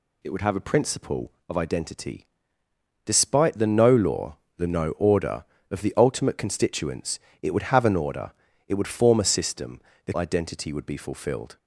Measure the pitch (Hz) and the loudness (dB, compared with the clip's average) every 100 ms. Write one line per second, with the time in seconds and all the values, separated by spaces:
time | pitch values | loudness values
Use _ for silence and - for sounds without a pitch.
0 | _ _ 73 95 104 95 - 151 - - | _ _ -10 -2 -2 -2 0 0 0 -8
1 | - 65 62 _ - 87 82 85 82 - | -6 -6 -6 _ -6 -4 0 -2 -4 -10
2 | - 52 _ _ _ _ _ _ _ _ | -10 -12 _ _ _ _ _ _ _ _
3 | - 107 - 139 160 104 110 107 117 127 | -2 0 2 4 2 2 2 6 6 6
4 | 87 52 52 - _ - 87 87 80 - | 4 -2 -8 -12 _ -6 -2 0 -2 2
5 | 104 101 71 50 - _ _ 92 104 - | 4 4 2 -8 -12 _ _ -4 -2 4
6 | 127 - 131 - 101 - - - 73 62 | 4 4 -2 -2 -6 -2 -2 -2 -6 -8
7 | - - _ _ 78 90 - 131 117 92 | -10 -12 _ _ -4 -2 2 4 4 2
8 | 73 65 50 _ _ _ _ 98 101 - | -2 -6 -12 _ _ _ _ -6 -4 2
9 | 120 113 98 - 85 - 64 60 _ _ | 4 4 2 -2 -4 -8 -12 -14 _ _
10 | - 80 85 90 82 - - 73 69 69 | -8 -6 -2 -2 -4 -8 -8 -8 -8 -10
11 | - 67 - 62 57 - | -10 -10 -8 -8 -10 -18